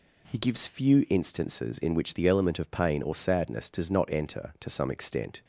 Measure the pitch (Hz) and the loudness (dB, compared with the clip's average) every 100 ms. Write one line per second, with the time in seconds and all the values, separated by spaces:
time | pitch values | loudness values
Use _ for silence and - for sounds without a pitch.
0 | _ _ - 117 131 113 - - 135 139 | _ _ -10 -2 -2 0 -4 0 6 6
1 | - 95 80 - - - 58 58 82 82 | 6 2 0 -2 -2 -2 -2 -2 0 0
2 | - - 87 98 90 80 80 - 85 73 | 0 2 4 4 2 -2 -6 0 0 0
3 | 67 76 - 90 78 55 - - 85 95 | -2 -2 0 0 0 -6 -6 -6 0 0
4 | - 78 76 - - - - - 67 - | 0 -2 -4 -8 -10 -12 -6 -2 -2 -4
5 | - 65 50 - | -6 -6 -6 -12